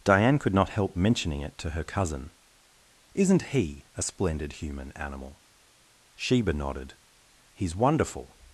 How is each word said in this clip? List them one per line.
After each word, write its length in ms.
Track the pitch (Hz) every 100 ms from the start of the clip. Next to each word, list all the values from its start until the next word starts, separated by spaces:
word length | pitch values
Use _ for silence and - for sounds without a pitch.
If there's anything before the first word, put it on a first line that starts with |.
Diane 360 | - 98 113 147
could 160 | 120
not 140 | 95 95
help 260 | - 98
mentioning 460 | 87 98 120 87 71
it 180 | 71 -
to 120 | 82
her 120 | 78
cousin. 480 | 78 - 90 71 67 _ _ _ _ _ _ _ _
"Isn't 400 | - 190 185 -
he 320 | 139 82 71 -
a 60 | -
splendid 640 | 80 - 95 76 73 -
human 300 | 76 69 67
animal?" 480 | - 71 67 65 69 _ _ _ _ _ _ _ -
Sheba 380 | - 127 95
nodded. 400 | 73 69 67 67 - _ _ _ _ _
"He's 240 | - 92 85
wonderful." 640 | 127 156 95 - 62 - -